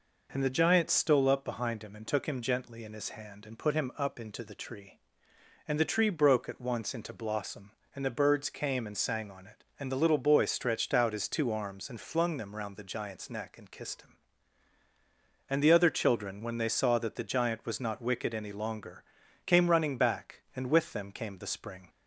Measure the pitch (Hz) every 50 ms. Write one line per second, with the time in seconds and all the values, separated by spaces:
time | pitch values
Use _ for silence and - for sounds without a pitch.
0 | _ _ _ _ _ _ - 139 135 135 131 151 165 170 180 180 165 - - -
1 | - - 151 143 135 135 135 131 _ 127 104 107 123 117 117 107 107 101 101 107
2 | 110 - - 139 - - 139 127 117 - 127 127 127 123 117 117 113 107 107 107
3 | - - - - 107 107 101 104 104 110 113 - - 156 135 156 143 123 - -
4 | 139 139 - - 113 107 101 - 113 104 104 - - - 120 104 98 95 - _
5 | _ _ _ _ _ _ _ _ - - _ _ _ - 151 151 156 - - 220
6 | 220 214 180 147 151 143 131 120 - - 113 _ 120 123 123 117 107 - - 117
7 | 107 - 110 92 113 107 107 107 101 - - 117 98 104 _ _ _ _ _ 139
8 | 135 131 123 151 143 147 147 139 - - - - 151 139 131 127 117 107 104 -
9 | - - 117 110 107 101 95 92 92 95 - _ _ _ _ - 139 131 131 135
10 | 156 165 156 139 123 147 151 135 110 - - - - 123 113 - - - - 123
11 | 120 113 107 107 - - - - 147 120 110 107 104 98 98 98 - - 127 113
12 | - - - 160 170 175 165 131 104 101 101 107 104 101 98 104 101 95 - 110
13 | 107 101 95 - - - 117 110 95 90 - - 107 98 - - 120 - - -
14 | - - _ _ _ _ _ _ _ _ _ _ _ _ _ _ _ _ _ _
15 | _ _ _ _ _ _ _ _ _ _ 139 143 143 151 170 170 170 165 - -
16 | - 143 120 107 101 98 95 101 110 117 117 117 113 113 - - - 123 120 117
17 | 120 110 _ - 113 - - 127 120 120 113 110 _ 120 107 - 127 113 110 -
18 | 117 120 123 - - 120 113 110 107 104 98 101 107 113 110 107 95 90 90 -
19 | _ _ _ _ _ _ _ _ _ - 175 180 175 170 170 160 160 147 135 120
20 | 131 117 107 - - - - - _ _ _ 131 131 123 147 165 156 - - 107
21 | 98 101 95 - 117 104 98 92 104 - - - - 104 95 92 92 - _ _
22 | _